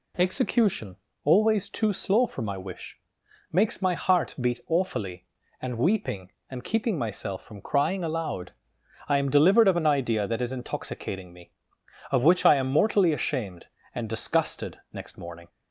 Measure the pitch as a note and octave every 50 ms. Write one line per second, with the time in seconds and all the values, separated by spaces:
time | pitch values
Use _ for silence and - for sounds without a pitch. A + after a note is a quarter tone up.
0 | _ _ _ - F3+ F3+ - - A#3+ - - A#3+ A3+ G3 - - A2 G2 F2 _
1 | _ _ _ _ _ D3 E3 G#3 G#3+ A3 A3 G3+ - - - - - G#3+ F#3+ -
2 | - - F#3 A3+ B3+ - - - A#2 G#2 G2 F#2+ F#2 F#2+ F#2 - - - - _
3 | _ _ _ _ _ _ _ _ _ _ - F3 A3 G#3+ - - F#3+ F#3 F3 C#3+
4 | - - F#3 F3 C3+ - - - A#2+ B2 A#2+ - _ - E3 F3 F#3 - - -
5 | G2+ F#2+ F2+ F2+ _ _ _ _ _ _ _ _ - B2+ B2 A2+ B2+ F#3 A3 -
6 | _ - A2 F#2+ F#2 - _ _ _ _ C3 B2 - - - A3 - A#3+ F#3+ D3+
7 | A#2+ A2 G2+ - - G#2+ G2 - - - G#2 G#2 - - - C#3+ C#3+ E3 G3 F#3+
8 | F3 D#3+ D#3 E3 E3 D3+ A2+ F#2 F2+ - _ _ _ _ _ _ _ _ - -
9 | - - C#3+ C#3+ C#3 C#3 B2+ C#3+ D3+ F3+ G3 A#3 A3+ G3 E3+ E3+ D#3 D#3 D3 C#3
10 | B2 B2 A2 G#2+ G2+ G2 A2+ A2+ B2 A#2 C3 B2+ A#2+ - - - - - - -
11 | - - G2 F#2 F#2 F2+ F2 F2 F2 _ _ _ _ _ _ _ _ _ - -
12 | - - - B2+ A#2+ D#3 F#3 - - F3+ D3 C#3 C3 C3 C3+ D3+ G3+ G#3+ - G#3
13 | F#3+ E3+ D3+ - - - - C3 A2 F#2+ F2+ E2+ - _ _ _ _ _ _ B2+
14 | A2+ G#2 A2 G#2+ - - - E3 D#3+ - - - A2 F#2 - - _ _ - G2+
15 | - - - - F2+ E2+ E2+ E2+ E2+ - _ _ _ _